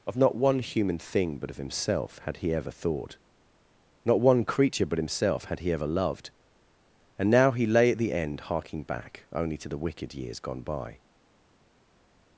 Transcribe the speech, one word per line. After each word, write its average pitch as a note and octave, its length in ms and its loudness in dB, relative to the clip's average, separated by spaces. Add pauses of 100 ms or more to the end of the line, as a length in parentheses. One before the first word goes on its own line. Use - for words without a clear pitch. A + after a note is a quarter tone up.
Of G2+ 80 -6
not C3 200 4
one C3+ 240 2
human G2+ 380 0
thing E2 400 0
but C#2 140 -8
of - 60 -12
himself C#2+ 680 -4
had D2+ 120 -6
he E2 180 0
ever D2 160 -4
thought, - 480 -4 (840)
not A2+ 160 4
one B2 260 6
creature - 420 2
but D#2+ 100 0
himself D#2+ 480 -2
had D#2+ 140 -4
he F2 120 0
ever D#2 140 0
loved D#2+ 460 -2 (880)
and G2 100 4
now B2+ 220 6
he A#2+ 160 0
lay A#2 240 6
at G#2+ 80 0
the A2 160 0
end, D2+ 280 -2
harking E2 400 -6
back - 480 -10
only D#2+ 280 -4
to - 100 -12
the D2+ 80 -6
wicked D2+ 380 -8
years B1 260 -10
gone B1+ 220 -8
by. B1 380 -8 (1400)